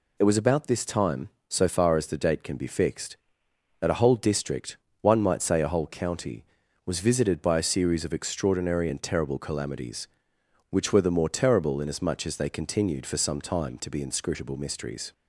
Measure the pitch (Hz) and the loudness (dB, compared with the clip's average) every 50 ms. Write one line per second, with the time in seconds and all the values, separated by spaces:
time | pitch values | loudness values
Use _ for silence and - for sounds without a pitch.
0 | _ _ _ _ 101 101 104 110 107 123 135 151 - - 123 - - - - 110 | _ _ _ _ 4 6 6 6 4 4 4 2 2 0 -2 -2 -2 -2 0 2
1 | 101 87 73 64 69 - _ _ _ _ - - 95 87 - - 90 85 80 80 | 2 2 0 -2 -6 -10 _ _ _ _ 0 2 2 2 4 4 4 4 4 2
2 | 78 - 82 73 - 82 78 - - - 71 62 65 64 - - 92 73 - - | 0 -2 -6 -2 0 0 0 0 -4 -8 -8 -6 -8 -6 0 0 0 0 0 -6
3 | - - - _ _ _ _ _ _ _ _ _ _ _ _ _ 82 82 80 - | -14 -14 -14 _ _ _ _ _ _ _ _ _ _ _ _ _ 0 0 2 4
4 | 120 123 131 107 - 107 104 - - - 71 64 - - - _ _ _ _ _ | 4 4 4 4 2 0 0 0 -2 -4 -6 -6 -6 -12 -16 _ _ _ _ _
5 | - 104 110 113 104 95 85 - - - 87 80 78 76 82 85 76 - - - | 4 4 4 6 4 2 2 0 0 0 2 2 2 0 0 -2 -4 -4 -6 -6
6 | 92 87 87 85 - 71 58 55 _ _ _ _ _ _ _ _ _ - 90 85 | -4 -4 -4 -4 -8 -10 -10 -12 _ _ _ _ _ _ _ _ _ -6 -4 2
7 | 95 117 123 127 120 101 87 80 - 87 82 82 82 - - 95 90 87 85 82 | 2 2 4 4 4 2 2 2 2 2 2 2 2 0 0 2 2 2 2 0
8 | - 69 - 76 - - - - - 98 95 90 90 87 87 85 85 80 73 69 | -2 -4 -6 -6 -6 -6 -6 0 0 0 2 2 0 0 0 0 0 -2 -4 -6
9 | - - 98 85 78 69 69 65 - - 78 73 71 71 69 62 64 57 55 - | -4 -2 0 0 0 0 -4 -6 -4 -6 -4 -4 -4 -6 -6 -8 -10 -10 -10 -12
10 | - _ _ _ _ _ _ _ _ _ _ _ _ _ - 95 - - - 104 | -14 _ _ _ _ _ _ _ _ _ _ _ _ _ -2 -2 0 4 4 4
11 | 87 90 87 85 80 78 - - - 131 123 95 78 76 67 71 73 73 73 - | 4 4 2 2 0 0 0 0 2 4 4 4 2 0 -2 -2 -4 -6 -6 -2
12 | 92 85 69 - - 80 73 - 76 73 - - 80 - - 107 104 95 76 67 | -2 -2 -2 -2 -6 -8 -4 -4 -6 -4 -4 -6 -8 -4 -2 0 0 0 -2 -4
13 | 64 - - 85 - - 76 71 - - 95 87 78 64 62 60 - 71 - 73 | -6 -6 -4 -2 -2 -2 -4 -6 -4 -4 -2 -2 -2 -4 -8 -10 -10 -8 -6 -6
14 | 69 65 - - - - 78 - 67 64 69 69 71 69 - - - 60 - 52 | -6 -4 -6 -4 -4 -4 -6 -4 -6 -8 -8 -6 -6 -8 -8 -8 -10 -10 -10 -10
15 | - - _ _ _ | -12 -14 _ _ _